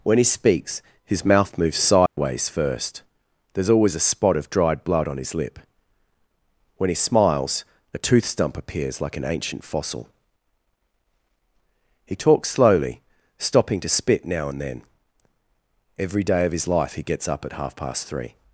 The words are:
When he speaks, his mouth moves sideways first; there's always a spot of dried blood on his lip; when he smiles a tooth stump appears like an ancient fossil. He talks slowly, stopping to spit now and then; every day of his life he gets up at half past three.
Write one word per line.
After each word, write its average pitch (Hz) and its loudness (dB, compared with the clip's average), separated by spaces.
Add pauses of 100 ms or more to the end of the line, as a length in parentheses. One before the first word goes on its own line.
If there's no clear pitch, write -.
When 107 4
he 123 6
speaks, - 0 (240)
his 92 -4
mouth 98 4
moves 82 0
sideways 73 2
first; 69 -6 (500)
there's 95 -2
always 110 6
a 78 -2
spot 95 2
of 73 -4
dried 80 0
blood 80 0
on 67 -8
his - -10
lip; - -6 (1160)
when 95 0
he 85 -2
smiles 80 2 (300)
a 80 -8
tooth 120 4
stump 76 -4
appears 69 -8
like 71 -6
an 69 -6
ancient - -6
fossil. 76 -8 (1900)
He - -8
talks - 2
slowly, 90 2 (360)
stopping - 0
to 85 -8
spit 76 0
now 80 -4
and 69 -8
then; 65 -8 (1120)
every 98 -2
day 90 2
of 82 -2
his 85 -4
life 85 0
he 76 -8
gets - -6
up 73 -6
at - -10
half 69 -10
past - -8
three. 62 -10 (180)